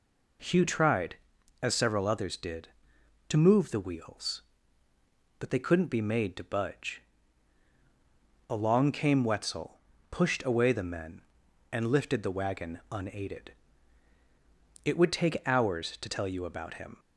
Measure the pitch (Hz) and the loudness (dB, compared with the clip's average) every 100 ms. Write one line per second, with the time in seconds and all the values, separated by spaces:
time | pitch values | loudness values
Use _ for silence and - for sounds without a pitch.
0 | _ _ _ _ - 175 170 - 160 107 | _ _ _ _ 0 2 2 2 2 2
1 | 82 - _ _ _ _ 123 - 117 107 | -2 -10 _ _ _ _ -2 0 2 2
2 | 98 110 92 - 90 82 - _ _ _ | 0 -2 -4 -6 -8 -8 -12 _ _ _
3 | _ _ _ 151 170 208 156 107 92 82 | _ _ _ 4 6 6 4 -4 -4 -10
4 | - - - - _ _ _ _ _ _ | -12 -12 -10 -10 _ _ _ _ _ _
5 | _ _ _ _ - 131 - 175 165 117 | _ _ _ _ -4 -4 2 2 2 -2
6 | 107 113 101 90 95 101 90 - - - | 0 0 -2 -6 -6 -4 -4 -8 -12 -12
7 | _ _ _ _ _ _ _ _ _ _ | _ _ _ _ _ _ _ _ _ _
8 | _ _ _ _ - 110 110 120 143 - | _ _ _ _ -6 -2 4 4 4 2
9 | 151 139 117 104 - 85 - _ _ _ | 2 4 4 0 -2 -6 -10 _ _ _
10 | _ - 175 - 135 117 123 110 90 85 | _ 0 0 2 0 4 4 2 -2 -8
11 | 80 92 _ _ _ _ _ 117 113 139 | -10 -16 _ _ _ _ _ -4 2 0
12 | - 123 101 92 98 95 85 82 _ 107 | 2 -2 -2 -2 -2 -4 -8 -10 _ -8
13 | 95 101 98 - - - _ _ _ _ | -8 -8 -8 -10 -14 -20 _ _ _ _
14 | _ _ _ _ _ _ _ - - 147 | _ _ _ _ _ _ _ -6 -4 2
15 | 170 - 170 - - 127 110 82 80 - | 2 2 0 0 0 2 2 -2 -6 -10
16 | - - 98 92 87 82 80 - - - | -8 -4 -4 -4 -6 -8 -12 -12 -14 -16
17 | _ | _